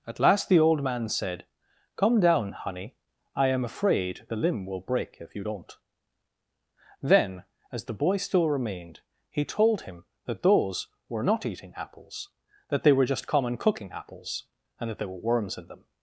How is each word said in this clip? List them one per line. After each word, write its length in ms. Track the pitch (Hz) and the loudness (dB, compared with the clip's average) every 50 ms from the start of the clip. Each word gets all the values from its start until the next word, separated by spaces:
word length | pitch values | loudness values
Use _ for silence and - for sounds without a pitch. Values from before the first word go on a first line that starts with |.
| _ | _
At 120 | - 110 - | -12 -4 2
last 300 | 131 151 202 202 - - | 4 4 4 4 4 4
the 100 | 190 165 | 6 6
old 220 | 156 160 160 147 | 8 6 4 2
man 280 | 139 131 123 120 113 104 | 0 -2 -2 -2 -2 -2
said, 360 | - - 107 92 87 87 - _ _ _ _ _ _ _ _ _ _ | -2 -4 -2 -4 -4 -6 -10 _ _ _ _ _ _ _ _ _ _
"Come 240 | - 196 226 247 220 | 0 2 4 4 6
down, 340 | 180 170 170 135 104 98 - | 6 6 4 4 2 -2 -6
honey. 420 | - - 101 92 90 92 127 _ _ _ _ _ _ _ _ _ | -6 -6 -6 -6 -6 -8 -10 _ _ _ _ _ _ _ _ _
I 140 | 139 135 131 | 2 2 2
am 140 | 131 127 127 | 2 0 -2
afraid 640 | 117 - - 196 202 156 101 92 92 90 - - _ | -4 -4 0 2 2 4 2 2 0 -4 -6 -6 _
the 60 | 113 | -2
limb 300 | 107 127 180 143 104 95 | 0 0 0 0 -2 -4
will 160 | 95 95 92 | -4 -6 -6
break 360 | 92 - 127 120 95 - _ _ | -2 -2 -2 -2 -2 -4 _ _
if 160 | 85 - _ | -16 -10 _
you 80 | 101 | -6
don't." 360 | 95 107 107 95 - - - _ _ _ _ _ _ _ _ _ _ _ _ _ _ _ _ _ _ _ _ _ _ - - _ | -4 -4 -6 -6 -10 -16 -20 _ _ _ _ _ _ _ _ _ _ _ _ _ _ _ _ _ _ _ _ _ _ -20 -16 _
Then, 420 | - 135 185 190 117 95 95 92 - _ _ _ _ _ - | 2 4 4 4 4 0 -6 -12 -14 _ _ _ _ _ -10
as 120 | 117 - | -8 -6
the 80 | - 110 | -8 -4
boy 240 | 98 143 170 202 | -2 0 0 0
still 320 | 190 - - - 180 165 156 | -2 -4 0 2 2 2 2
remained, 520 | 147 135 123 110 95 90 87 85 80 - _ _ _ _ _ _ | 0 0 -2 -4 -4 -6 -10 -14 -18 -20 _ _ _ _ _ _
he 140 | _ 151 147 | _ -4 -4
told 400 | - - - 214 226 226 - - | -4 0 2 2 2 2 -2 -6
him 220 | - 90 90 - _ _ _ _ | -12 -12 -14 -16 _ _ _ _
that 180 | - 117 98 - | -8 -8 0 2
those 440 | 180 208 175 107 95 92 - - _ _ _ _ _ | 4 4 4 2 0 -4 -8 -10 _ _ _ _ _
were 140 | 120 107 117 | -6 -2 0
not 220 | 160 220 220 - | 0 -2 -2 -4
eating 280 | 120 92 - - 92 90 | -8 -8 -8 -12 -16 -10
apples, 540 | 85 82 - - - 85 85 - - - _ _ _ _ _ _ _ _ _ | -12 -12 -12 -12 -20 -20 -14 -14 -14 -14 _ _ _ _ _ _ _ _ _
that 160 | 147 131 - | -4 2 4
they 80 | 156 139 | 4 6
were 120 | 131 135 | 6 4
just 220 | 123 135 - - | 0 0 -4 -4
common 300 | - - 143 127 120 123 | 0 0 0 0 0 -4
cooking 340 | 117 - - - - 107 92 | 0 0 0 0 0 -10 -12
apples, 540 | 87 87 - - 95 92 95 - - - - _ _ _ _ _ _ _ | -12 -14 -14 -14 -18 -16 -12 -12 -12 -12 -14 _ _ _ _ _ _ _
and 100 | 120 113 | -8 -8
that 100 | 107 - | -6 -6
there 100 | 107 92 | -6 -6
were 120 | 95 90 | -6 -6
worms 360 | 90 113 120 117 107 92 - | -2 0 0 0 -2 -4 -8
in 100 | 92 85 | -12 -12
them. 180 | 90 87 90 _ _ _ _ | -14 -18 -18 _ _ _ _